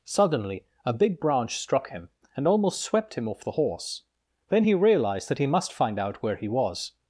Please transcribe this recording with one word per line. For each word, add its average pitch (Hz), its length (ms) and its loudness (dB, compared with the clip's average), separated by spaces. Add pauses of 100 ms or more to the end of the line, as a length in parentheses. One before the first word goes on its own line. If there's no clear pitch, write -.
"Suddenly 117 600 0 (200)
a 123 80 0
big 185 260 0
branch 139 380 0
struck - 320 -2
him 87 180 -12 (280)
and 139 120 0
almost 202 340 2
swept - 340 -2
him 113 120 -4
off - 160 -8
the - 140 -6
horse. 110 460 -4 (460)
Then 214 160 4
he 214 100 4
realized 165 560 2
that - 80 -2
he 143 80 2
must 170 260 0
find 110 260 0
out 101 240 -4
where 104 140 -2
he 104 140 -6
was. 110 420 -2 (180)